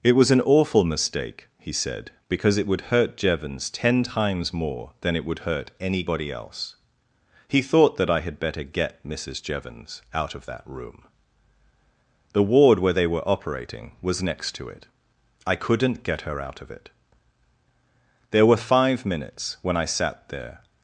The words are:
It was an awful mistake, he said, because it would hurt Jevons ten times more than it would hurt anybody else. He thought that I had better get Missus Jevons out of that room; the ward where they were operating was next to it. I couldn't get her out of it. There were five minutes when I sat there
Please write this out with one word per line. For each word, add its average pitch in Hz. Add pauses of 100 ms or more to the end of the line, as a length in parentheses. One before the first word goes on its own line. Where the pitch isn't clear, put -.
It 120
was 131
an 131
awful 139
mistake, 73 (120)
he -
said, 57 (180)
because 101
it 104
would 95
hurt 120
Jevons 76
ten 123
times 101
more 69
than 85
it 73
would 80
hurt 76
anybody 87
else. - (680)
He 139
thought 156
that 90
I 82
had 78
better 78
get 76
Missus -
Jevons 62 (140)
out 78
of 69
that 60
room; 64 (1300)
the 101
ward 117
where 90
they 90
were 85
operating 65
was 90
next 87
to 62
it. 50 (600)
I 92
couldn't 117
get 80
her 73
out 67
of -
it. - (1400)
There 110
were 113
five 131
minutes 78
when 90
I 82
sat -
there 65 (240)